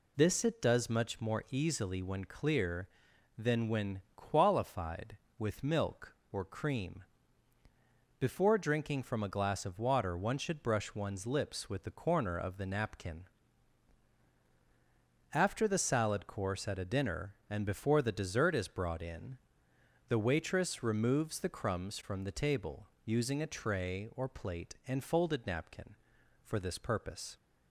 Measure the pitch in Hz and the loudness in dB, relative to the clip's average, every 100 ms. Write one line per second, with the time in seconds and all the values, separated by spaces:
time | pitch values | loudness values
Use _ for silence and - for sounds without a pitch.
0 | _ - 165 - 233 - 123 120 117 113 | _ 4 6 6 0 2 4 4 4 0
1 | 113 - 110 110 - 131 160 143 95 92 | 0 -4 -2 -2 -2 -2 0 0 -2 -2
2 | 92 95 92 - 147 147 90 85 92 _ | -2 -4 -6 -2 0 2 2 -2 -8 _
3 | _ _ _ - 113 117 113 110 101 95 | _ _ _ -2 2 2 2 0 0 -6
4 | - - - 151 190 165 98 - 82 82 | -10 -20 0 4 6 4 0 -6 -6 -6
5 | - 101 _ - 104 - 135 160 92 - | -10 -18 _ -4 -4 -2 -2 0 0 -4
6 | - _ _ 101 90 - 151 131 87 92 | -20 _ _ -6 -6 -4 -2 -2 -4 -10
7 | - _ _ _ _ _ _ _ _ _ | -18 _ _ _ _ _ _ _ _ _
8 | _ _ 127 - 196 220 151 151 147 139 | _ _ -2 4 4 4 2 -2 0 -4
9 | 123 113 101 101 101 98 101 92 120 135 | -2 -2 -2 0 0 0 -4 -2 0 2
10 | 95 87 107 139 - 151 120 107 - 107 | 0 -2 -2 -2 -4 -4 0 0 0 -6
11 | 101 98 110 143 104 - - 98 - - | -4 -4 -2 -2 -2 -6 -6 -6 -6 -6
12 | - 170 101 85 87 98 95 98 107 - | 0 0 0 -2 -4 -4 -4 -2 -4 -6
13 | 90 80 92 _ _ _ _ _ _ _ | -10 -10 -14 _ _ _ _ _ _ _
14 | _ _ _ _ _ _ _ _ _ _ | _ _ _ _ _ _ _ _ _ _
15 | _ _ _ - 196 - 220 190 - 127 | _ _ _ 4 4 4 2 2 4 4
16 | 110 101 - - 95 95 - 95 92 127 | 4 2 -2 -2 0 0 -2 -4 0 2
17 | 127 82 98 - _ 104 104 98 143 151 | 2 -2 -6 -12 _ -2 -2 0 4 4
18 | 120 98 92 104 170 151 92 - 87 82 | 4 0 0 2 4 2 -2 -2 -2 -2
19 | 85 82 104 131 _ _ _ _ _ _ | -6 -8 -12 -14 _ _ _ _ _ _
20 | _ 117 110 151 - 185 180 - 117 107 | _ 2 4 2 2 0 0 -2 0 2
21 | 117 143 160 - 185 - 110 90 95 - | 4 4 2 -4 -4 -2 -2 0 -4 -8
22 | - 95 95 - 147 135 90 - - _ | -6 -4 -4 -2 0 0 -2 -8 -16 _
23 | - 113 120 143 156 - 113 98 90 95 | 0 0 2 -2 -4 -4 -2 0 0 -4
24 | 107 - 131 - 101 85 - - - 131 | -6 -6 -8 -6 -6 -6 -8 -14 -4 -4
25 | - 165 170 147 107 82 - - - - | 0 0 2 -2 -2 -6 -6 -16 -18 -20
26 | _ _ _ _ - 107 90 - - 107 | _ _ _ _ -6 -4 -2 -6 -4 -4
27 | - 85 - - _ _ _ | -4 -10 -12 -14 _ _ _